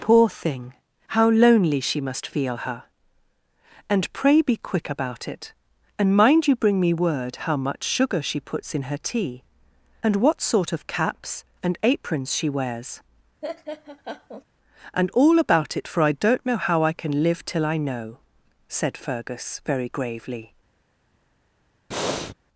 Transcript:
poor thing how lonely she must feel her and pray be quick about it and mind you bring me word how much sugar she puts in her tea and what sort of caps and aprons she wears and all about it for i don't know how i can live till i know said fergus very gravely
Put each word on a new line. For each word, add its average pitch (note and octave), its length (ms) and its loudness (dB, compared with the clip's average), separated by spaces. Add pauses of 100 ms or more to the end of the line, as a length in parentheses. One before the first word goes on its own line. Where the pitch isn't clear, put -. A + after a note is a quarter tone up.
poor A3+ 260 6
thing C3 460 -6 (360)
how A3+ 200 2
lonely A3 500 6
she C#3 220 -4
must C3+ 240 -6
feel C3 320 -4
her A#2+ 280 -8 (1040)
and G3 240 0
pray D4 280 4
be B3 160 0
quick - 320 -4
about C3 380 -6
it - 260 -12 (460)
and G3 180 4
mind C#4 300 6
you C4+ 80 4
bring G3+ 240 2
me F3 140 4
word D#3 420 -2 (120)
how D#3+ 80 0
much C3+ 280 -4
sugar - 380 0
she - 180 -6
puts - 340 -8
in C#3+ 100 -4
her C#3 140 -6
tea C#3 460 -6 (600)
and G#3+ 120 2
what A#3+ 260 2
sort F#3 320 0
of - 140 -8
caps - 580 -6 (160)
and F3+ 220 -2
aprons E3+ 500 -2
she - 160 -2
wears B2+ 520 -6 (1900)
and F3+ 180 0
all D#4+ 280 6
about E3 360 0
it C#3+ 120 -6
for - 140 -2
i D3+ 100 4
don't A3 340 0
know B3 120 -2
how E3 260 0
i D#3 100 2
can D3 300 -2
live E3+ 200 0
till D#3 220 -2
i D#3 120 -2
know A#2+ 420 -6 (480)
said - 300 -4
fergus - 680 -8
very B2+ 240 -2
gravely A#2 680 -8 (2000)